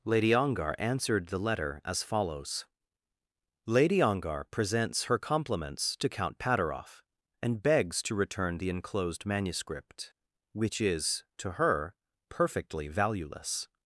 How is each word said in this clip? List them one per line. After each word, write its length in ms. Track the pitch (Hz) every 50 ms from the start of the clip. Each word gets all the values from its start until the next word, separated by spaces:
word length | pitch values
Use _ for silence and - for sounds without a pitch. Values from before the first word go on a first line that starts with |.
| _
Lady 300 | 110 113 113 107 110 113
Ongar 420 | 123 139 143 120 92 78 76 - -
answered 480 | 104 113 131 131 - - 113 101 87
the 100 | 82 95
letter 420 | 92 98 113 110 95 80 71 73 73 _
as 160 | - 92 -
follows: 640 | - - 113 107 101 85 76 71 69 - - - - _ _ _ _ _ _ _ _ _ _ _ _ _ _ _ _ _ _ _ _
Lady 340 | 113 113 127 147 170 202 190
Ongar 440 | 151 110 101 92 82 82 76 71 69 _
presents 540 | - - 110 92 110 117 113 - - - -
her 160 | - 123 107
compliments 760 | - - 151 156 147 - 110 87 76 69 69 - - - -
to 120 | _ - 131
Count 300 | - - 95 80 - _
Pateroff, 640 | - 127 123 104 87 78 67 65 - - - - _ _ _ _ _ _ _ _
and 220 | - 120 120 107
begs 400 | - 143 156 143 107 85 82 -
to 140 | - - 113
return 420 | 101 98 - - - 92 87 85
the 140 | 85 92 92
enclosed 560 | 90 90 - - - 101 90 87 80 - -
manuscript, 880 | 101 101 101 98 90 80 - - - 80 71 - _ - - - - _ _ _ _ _ _ _ _ _
which 280 | 107 110 104 - -
is, 420 | 113 98 87 80 76 - - - - _ _
to 140 | - - 98
her, 420 | 90 - 160 160 104 73 76 87 _ _ _ _ _ _ _ _
perfectly 580 | - - 175 165 - 90 80 _ - 80 76
valueless. 800 | 73 78 101 101 110 110 95 80 71 - - - - - - - _ _ _ _